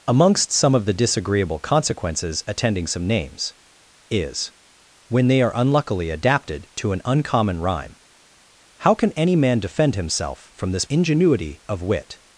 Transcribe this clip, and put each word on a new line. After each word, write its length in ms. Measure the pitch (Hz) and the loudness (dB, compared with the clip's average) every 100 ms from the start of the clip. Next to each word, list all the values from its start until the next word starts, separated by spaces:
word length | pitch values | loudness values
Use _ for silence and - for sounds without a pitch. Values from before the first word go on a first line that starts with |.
| - | 2
Amongst 440 | 127 180 202 - | 4 6 4 0
some 220 | - 143 | 2 2
of 120 | 131 | 2
the 100 | 104 | 0
disagreeable 640 | 92 117 - 95 101 90 78 | 0 0 0 0 0 0 -4
consequences 840 | - 147 - - 87 80 85 78 - | 0 0 0 -4 -4 -4 -6 -6 -6
attending 400 | 104 120 95 85 | -4 -2 -2 -4
some 180 | 90 | -4
names, 480 | 90 110 71 - - - _ _ _ _ _ | -2 -2 -4 -10 -12 -12 _ _ _ _ _
is, 440 | 110 73 - - _ _ _ _ _ _ | -4 -4 -6 -10 _ _ _ _ _ _
when 180 | 120 127 | 2 4
they 140 | 131 | 4
are 100 | 117 | 2
unluckily 560 | - 131 147 - 95 82 | 2 2 0 0 -4 -4
adapted 600 | 80 123 139 - 73 - - | -2 0 0 -2 -12 -10 -6
to 160 | 107 | -4
an 80 | 92 | -2
uncommon 540 | - 139 143 123 107 85 | 0 0 0 0 0 0
rhyme; 380 | 90 87 - - _ _ _ _ _ _ _ _ | -2 -4 -8 -20 _ _ _ _ _ _ _ _
how 160 | 175 | 0
can 160 | 220 214 | 2 0
any 220 | - 170 | 0 2
man 240 | 175 131 120 | 4 4 2
defend 380 | 101 - 151 101 | -2 0 0 0
himself 560 | 82 - 76 - - | -4 -4 -6 -8 -16
from 160 | - 98 | -6 -4
this 180 | 92 | -2
ingenuity 800 | - 147 165 151 180 117 80 73 - | -2 0 2 4 4 2 -2 -10 -8
of 140 | 95 | -6
wit? 380 | 90 90 - - _ | -2 -2 -4 -20 _